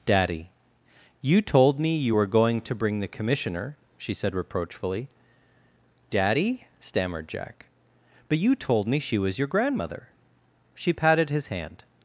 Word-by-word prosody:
"Daddy, 90 -5 +2 0.7
you 175 +11 +5
told 140 -3 +5
me 160 +1 +1
you 125 -8 +1
were 105 -1 +4
going 115 +2 +3
to 115 +3 -5
bring 105 -2 -1
the 100 - -4
Commissioner," 120 +2 -3 0.2
she - - -6
said - - -3
reproachfully. 100 +9 -5 1.0
"Daddy?" 155 - +1
stammered 85 -4 -4
Jack. - - -10 0.6
"But 155 - +2
you 245 +10 +4
told 115 - 0
me 140 +5 +2
she 120 -6 -1
was 95 -1 -1
your 140 - 0
grandmother." 240 - -1 0.6
She 175 - 0
patted 160 -1 +4
his 150 -1 -1
hand. 90 -6 -9
120 Hz, 145 wpm, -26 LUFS, 100-155 Hz, 1.0 s, you